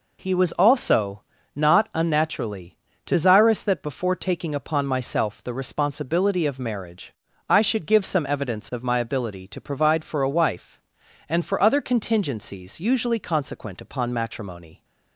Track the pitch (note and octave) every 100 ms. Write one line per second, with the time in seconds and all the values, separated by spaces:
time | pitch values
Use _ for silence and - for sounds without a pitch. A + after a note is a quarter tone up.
0 | _ _ F#3+ F3+ F3+ - G3+ C4 - B2+
1 | G2+ G2 _ _ _ - D3+ F3 - D#3+
2 | E3 D3+ D#3 - A2+ G2 F2 _ _ _
3 | - D#3+ F3 G3 A3+ A3 - F#3 D3+ -
4 | F#3 F3+ - F3+ D#3+ D3 - D3+ C#3 C3
5 | A#2+ C#3 A2 - - A#2+ C3 - D3 -
6 | C3 E3+ G3+ F3+ D3+ C3+ A#2+ G#2 F2 F2
7 | - _ _ _ - F3+ A3 A3 D3+ G#3+
8 | F#3+ F3 C#3+ C#3+ C3 G#2+ - A#2+ B2 B2
9 | A#2 C3+ A#2+ F#2+ F#2 - - C#3 D3+ D#3+
10 | - D3 C3+ C#3 C3 F2+ - _ _ _
11 | _ _ _ E3 - - A3 C#4 - B3
12 | - A3 D#3 A2 - F#2+ F2+ - G3 B3+
13 | B3 A#3 - D#3 C#3 - G#2+ F2+ - C3+
14 | A#2+ A#2+ A2+ - G2+ F2 E2 D#2+ _ _
15 | _